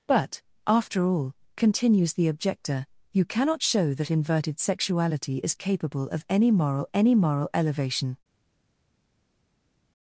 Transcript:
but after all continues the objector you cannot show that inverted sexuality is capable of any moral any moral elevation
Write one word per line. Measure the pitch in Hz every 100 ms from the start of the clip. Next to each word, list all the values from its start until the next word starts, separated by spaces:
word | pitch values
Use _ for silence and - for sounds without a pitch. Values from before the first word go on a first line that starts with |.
| -
but | 240 135 - _ _
after | - 226 - 190
all | 180 180 135 - -
continues | - 226 - 240 202 165
the | - 160
objector | 156 196 190 - 135 135 - _
you | 196
cannot | 180 214 277 320
show | - 220 160
that | 135 151
inverted | 160 151 160 156 147
sexuality | - 180 - 175 170 156 - 131
is | 180
capable | - 190 190 151 139 135
of | 165 -
any | 196 240
moral | 208 147 139 -
any | 196 226
moral | 233 165 143 147
elevation | 175 156 147 131 - 131 127 _ _ _ _ _ _ _ _ _ _ _ _ _ _ _ _ _ _